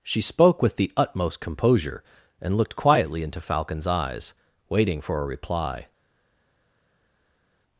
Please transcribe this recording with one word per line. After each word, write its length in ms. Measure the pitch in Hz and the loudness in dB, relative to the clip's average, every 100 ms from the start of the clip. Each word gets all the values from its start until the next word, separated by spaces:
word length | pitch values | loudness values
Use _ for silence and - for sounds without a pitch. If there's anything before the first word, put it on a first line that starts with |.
She 180 | - 110 | -4 -4
spoke 420 | - - 175 180 | -2 6 6 6
with 140 | 117 - | 0 2
the 140 | 95 - | -2 0
utmost 420 | - 95 85 - | -2 -2 -4 -4
composure, 640 | - 76 117 120 73 - _ _ _ _ | -10 0 4 4 2 -10 _ _ _ _
and 160 | 90 101 | -2 0
looked 180 | 107 | -2
quietly 460 | - 143 147 78 80 | 2 4 4 2 -4
into 180 | 78 85 | -6 -8
Falcon's 460 | - 80 78 80 | -4 -4 -4 -6
eyes, 480 | 90 90 71 58 - _ _ _ _ | -2 -2 -2 -6 -12 _ _ _ _
waiting 320 | 95 101 76 | 0 0 -2
for 220 | - 78 | -4 -4
a 40 | |
reply. 640 | 71 65 - 85 73 62 - _ _ _ _ _ _ _ _ _ _ _ _ _ _ _ _ _ _ | -4 -8 -6 -4 -4 -8 -14 _ _ _ _ _ _ _ _ _ _ _ _ _ _ _ _ _ _